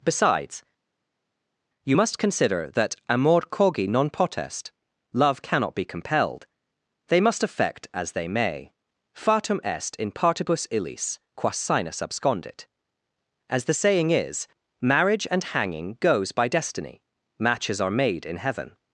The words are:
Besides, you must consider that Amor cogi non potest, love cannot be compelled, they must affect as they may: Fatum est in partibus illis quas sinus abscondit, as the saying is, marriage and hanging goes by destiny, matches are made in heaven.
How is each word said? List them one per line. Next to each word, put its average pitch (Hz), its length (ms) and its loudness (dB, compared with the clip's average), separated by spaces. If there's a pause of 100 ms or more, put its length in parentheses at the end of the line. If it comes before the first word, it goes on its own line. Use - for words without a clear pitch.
Besides, 120 600 0 (1200)
you 135 120 2
must 208 260 2
consider 95 560 0
that 110 200 0 (140)
Amor 147 320 4 (100)
cogi 151 380 2
non 131 220 2
potest, - 600 -4 (420)
love 139 300 2
cannot 120 320 -2
be 95 100 -2
compelled, 90 640 -2 (640)
they 175 100 4
must 214 240 2
affect - 500 -2
as 90 200 -6
they 85 160 -4
may: 90 420 -2 (420)
Fatum 214 520 2
est - 340 -4
in 107 140 -4
partibus 170 580 0
illis 82 480 -4 (160)
quas - 220 -2
sinus 98 440 -2
abscondit, - 680 -4 (840)
as 127 160 -2
the 160 100 0
saying 175 360 2
is, 80 360 -2 (340)
marriage 170 520 2
and 185 220 -4
hanging 95 440 -4
goes 120 320 2
by 120 160 2
destiny, 120 540 -4 (380)
matches 113 420 0
are 95 100 2
made 104 340 0
in 82 120 -8
heaven. 87 400 -6 (160)